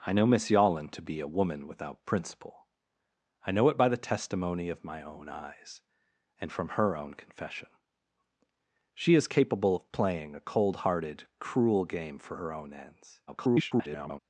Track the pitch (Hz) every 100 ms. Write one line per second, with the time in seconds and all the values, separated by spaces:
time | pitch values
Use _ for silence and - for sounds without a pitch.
0 | - 101 110 120 - 104 101 80 76 -
1 | 80 78 73 85 92 73 73 - 73 -
2 | - 104 85 - - - _ _ _ _
3 | _ _ _ _ - 98 131 - 123 120
4 | - 107 - 95 87 87 87 80 82 78
5 | 76 78 73 76 73 - - - _ _
6 | _ _ _ _ 87 - 82 - 107 78
7 | 73 73 - - 80 - - _ _ _
8 | _ _ _ _ _ _ _ _ _ -
9 | - 165 - - 139 101 98 90 _ -
10 | 98 87 76 71 - 117 101 87 95 87
11 | 78 73 - _ - 127 117 101 82 87
12 | 80 69 - 80 85 80 73 71 69 78
13 | - - - - 131 120 - 120 - 73
14 | 73 71